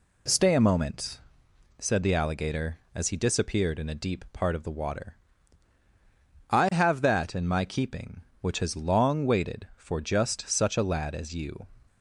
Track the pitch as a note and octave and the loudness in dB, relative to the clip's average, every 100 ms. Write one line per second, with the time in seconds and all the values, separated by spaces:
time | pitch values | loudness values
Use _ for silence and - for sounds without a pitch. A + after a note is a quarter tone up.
0 | _ _ - - F#3 D#3 A2 F2+ D2 - | _ _ -4 2 4 6 6 4 0 -6
1 | - - - _ _ _ _ - - G#2 | -12 -14 -20 _ _ _ _ -10 0 2
2 | F#2+ F2 D#2 D#2 D#2 D#2 D#2+ D#2+ _ - | 4 2 0 -2 -2 -2 -4 -6 _ -6
3 | F2 F2+ A#2+ - - G#2 F2+ D#2 D#2 D2+ | -4 0 0 0 0 0 0 -2 -6 -6
4 | F#2 F2 - - F2+ E2 E2 D2+ D2 D2 | -6 -6 -10 -4 -2 -2 -6 -6 -6 -6
5 | - - _ _ _ _ _ _ _ _ | -12 -18 _ _ _ _ _ _ _ _
6 | _ _ _ - - A2+ F3+ F3 E3+ C#3 | _ _ _ -20 0 2 4 4 2 4
7 | C3+ G2+ D#2+ F2+ F2 F#2 F2+ - C3 E2+ | 4 2 0 -2 0 0 0 -2 -4 -6
8 | - - - _ F#2 - F2 - D#2 G2 | -12 -16 -20 _ -4 -2 -4 -2 2 4
9 | B2+ D3+ C3+ A2 E2 - - - - E2 | 4 2 2 2 0 -8 -14 -20 -6 -6
10 | D#2 G2+ A2+ - - - G#2 - G2 E2+ | 0 0 0 -4 -4 0 0 0 0 -2
11 | D2+ D#2+ D2+ E2+ D2 - - - _ _ | -2 -6 -8 -6 -8 -10 -18 -20 _ _